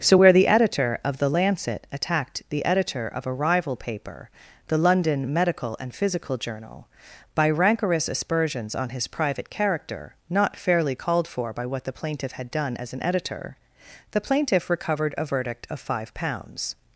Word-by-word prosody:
So 190 - +9
where 190 0 +11
the 185 +1 +7
editor 170 - +4
of 140 -1 -2
the 140 - +2
Lancet 180 +5 0
attacked 140 0 -2
the 145 -1 -3
editor 170 -11 0
of 130 0 -7
a 130 - -2
rival 155 -1 +1
paper, 110 -2 -10 0.4
The 155 - +1
London 160 -6 +3
Medical 165 -10 0
and 130 -2 -9
Physical 175 -9 -2
Journal, 110 -1 -9 0.5
by 155 0 +5
rancorous 180 0 +3
aspersions 150 -10 -1
on 130 -2 -3
his 125 -2 -3
private 145 -4 -3
character, 200 -6 -3
not 200 +3 +2
fairly 165 -7 +2
called 170 +3 0
for 120 -3 -5
by 120 +2 -6
what 130 0 -5
the 130 - -5
plaintiff 145 -2 -6
had 125 -1 -9
done 140 -4 -3
as 120 0 -9
an 130 - -7
editor, 180 +1 -3 0.5
the 210 - +1
plaintiff 260 - +1
recovered 155 -3 -1
a 155 - -1
verdict 125 -5 -4
of 155 - -6
five 115 -4 -5
pounds. - - -5
150 Hz, 170 wpm, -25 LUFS, 130-180 Hz, 0.5 s, where